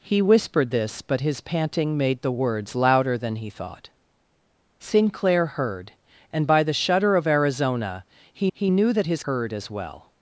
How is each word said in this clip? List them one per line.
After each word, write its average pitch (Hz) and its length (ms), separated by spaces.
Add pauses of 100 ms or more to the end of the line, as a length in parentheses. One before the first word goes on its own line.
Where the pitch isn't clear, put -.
He 202 160
whispered 190 520
this, 113 320
but 131 180
his 143 220
panting 156 560
made 131 240
the 131 100
words 117 420
louder 127 440
than 110 180
he 110 140
thought. - 400 (920)
Sinclair 196 680
heard; 107 460 (400)
and 151 160
by 156 160
the 151 80
shudder 190 460
of 160 100
Arizona, 127 800 (260)
he 190 200
he 196 180
knew 202 240
that 202 140
his 165 200
heard 120 260
as 104 160
well. 87 540